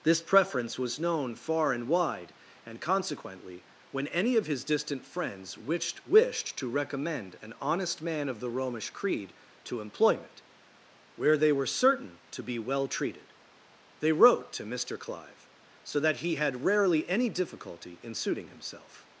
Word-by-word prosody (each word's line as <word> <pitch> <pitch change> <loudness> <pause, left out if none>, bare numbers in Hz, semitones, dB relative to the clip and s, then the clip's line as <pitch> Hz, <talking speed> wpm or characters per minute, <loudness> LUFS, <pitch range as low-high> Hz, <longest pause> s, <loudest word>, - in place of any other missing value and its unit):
This 165 +1 +4
preference 165 -11 +3
was 125 +2 -2
known 155 -8 -1
far 160 0 0
and 120 -1 -3
wide; 165 - 0 0.3
and 115 0 -13
consequently, 115 - -3 0.3
when 135 +1 -3
any 210 +11 +1
of 225 - +3
his 140 -4 -3
distant 145 -3 -2
friends 95 - -6
wished 170 +2 -3
wished 450 +6 +4
to 125 -3 -4
recommend 140 - -3
an 110 +1 -11
honest 170 +3 -1
man 155 -3 -2
of 125 -5 -5
the 125 - -4
Romish 125 -2 -3
creed 105 - -3 0.3
to 120 - -5
employment, 105 -1 +1 0.7
where 155 0 +4
they 155 0 +5
were 135 -2 +1
certain 270 - +2
to - - -7
be 125 -1 -5
well 135 +4 -1
treated, - - -5 0.7
they 155 +1 +3
wrote 235 +10 +6
to - - -5
Mister 125 +3 -4
Clive, - - -12 0.4
so 145 - -1
that 155 +1 +2
he 170 0 -1
had 135 -5 -1
rarely 190 -6 +4
any 225 +8 +2
difficulty 90 - -7
in 115 -1 -10
suiting - - -2
himself. - - -13
145 Hz, 160 wpm, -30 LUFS, 120-170 Hz, 0.7 s, wrote